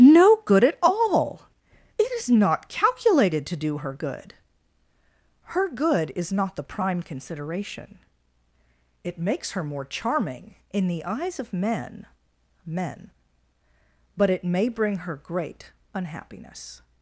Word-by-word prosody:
No 350 Hz, -, +11 dB
good 195 Hz, +2 st, +6 dB
at 275 Hz, +7 st, +5 dB
all! 415 Hz, +6 st, +3 dB, 0.6 s
It 440 Hz, +3 st, +2 dB
is 470 Hz, -, -6 dB
not 220 Hz, -5 st, +4 dB
calculated 300 Hz, -, +3 dB
to 175 Hz, +3 st, -5 dB
do 150 Hz, -1 st, -3 dB
her 140 Hz, -2 st, -7 dB
good 135 Hz, -, -8 dB, 1.2 s
her 380 Hz, +2 st, +1 dB
good 275 Hz, -, 0 dB
is 175 Hz, 0 st, -4 dB
not 195 Hz, -1 st, -1 dB
the 145 Hz, -, -7 dB
prime 180 Hz, +4 st, -3 dB
consideration. 160 Hz, +5 st, -9 dB, 1.0 s
It 175 Hz, 0 st, -8 dB
makes 180 Hz, +5 st, -3 dB
her 185 Hz, -4 st, -4 dB
more 145 Hz, -2 st, -7 dB
charming 215 Hz, -, -4 dB, 0.2 s
in 195 Hz, -2 st, 0 dB
the 170 Hz, -2 st, -4 dB
eyes 340 Hz, -, -5 dB
of 230 Hz, -5 st, -10 dB
men 210 Hz, +5 st, -4 dB, 0.6 s
men; 170 Hz, 0 st, -7 dB, 1.1 s
but 200 Hz, -1 st, +4 dB
it 185 Hz, -1 st, -1 dB
may 180 Hz, +6 st, +1 dB
bring 215 Hz, -4 st, -1 dB
her 175 Hz, -3 st, -8 dB
great 165 Hz, +3 st, -8 dB, 0.2 s
unhappiness. 60 Hz, -, -11 dB
190 Hz, 130 wpm, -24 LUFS, 160-245 Hz, 1.2 s, No